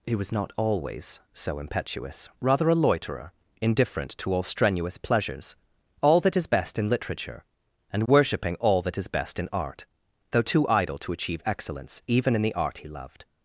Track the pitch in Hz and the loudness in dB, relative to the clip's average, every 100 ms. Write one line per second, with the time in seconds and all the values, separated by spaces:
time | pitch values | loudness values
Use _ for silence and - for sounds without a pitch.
0 | - 110 98 110 98 - 110 101 69 55 | -2 -2 0 -2 -4 -2 0 0 -2 -4
1 | - - _ - - 73 73 95 - - | -4 -4 _ -4 -4 -4 -4 -4 -4 -8
2 | 65 - - _ 127 139 160 165 143 85 | -4 -4 -4 _ 0 2 4 4 4 2
3 | - 67 65 _ _ _ 113 113 123 - | -2 -10 -10 _ _ _ 2 4 2 0
4 | 69 - 95 92 92 - 107 92 85 - | -6 -6 0 0 0 2 2 2 -2 -4
5 | - 117 - 69 - - _ _ _ _ | 0 0 0 -6 -8 -10 _ _ _ _
6 | 147 170 190 180 165 104 90 - 104 117 | 4 6 4 0 2 0 0 -2 0 0
7 | - 82 - 58 _ _ _ _ _ 101 | -2 -6 -8 -12 _ _ _ _ _ -2
8 | 113 143 143 101 90 87 113 92 90 98 | 4 4 4 0 -2 0 2 2 0 -2
9 | 95 73 - - 85 95 73 - - _ | -2 -2 -2 -4 -4 -4 -4 -8 -20 _
10 | _ _ _ 120 113 160 143 110 92 71 | _ _ _ 2 4 2 4 2 2 -4
11 | - 87 - 82 - 101 - 71 69 - | -6 -4 -4 -4 -4 -2 -4 -4 -4 -4
12 | - 123 127 113 110 87 76 - 76 76 | 2 2 4 2 0 0 -4 -4 -14 -12
13 | 64 - - _ | -14 -18 -20 _